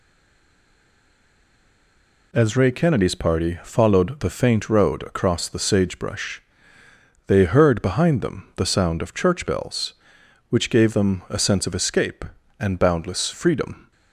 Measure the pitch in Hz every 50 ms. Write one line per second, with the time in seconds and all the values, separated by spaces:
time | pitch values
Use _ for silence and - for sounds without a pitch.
0 | _ _ _ _ _ _ _ _ _ _ _ _ _ _ _ _ _ _ _ _
1 | _ _ _ _ _ _ _ _ _ _ _ _ _ _ _ _ _ _ _ _
2 | _ _ _ _ _ _ - 120 117 107 - 127 131 127 127 - 165 175 165 110
3 | 92 90 - - - 87 82 80 82 85 87 85 - - - - 113 107 101 92
4 | 90 87 - - - 90 - - - 123 117 107 - - 110 107 95 73 69 -
5 | - - _ - - 95 87 85 - - - - - - 107 95 92 87 - _
6 | - - - - - - - - _ _ _ _ _ _ _ - - - _ _
7 | _ _ _ _ _ - 101 98 95 82 85 139 160 147 123 101 - 98 92 120
8 | 170 175 147 104 - - - 98 - _ _ - 98 - - 107 92 85 82 80
9 | 87 - _ - - 180 175 175 - - 73 - - - - - - - - _
10 | _ _ _ _ _ _ _ _ _ _ - 117 - - - 117 110 110 110 107
11 | 101 98 95 90 - - 107 95 - - 104 92 - - 87 95 - - - 196
12 | 135 - - _ - - - _ _ _ _ _ 110 101 92 90 98 90 87 82
13 | 82 90 90 - - - - - - 175 160 104 - - - - - _ _ _
14 | _ _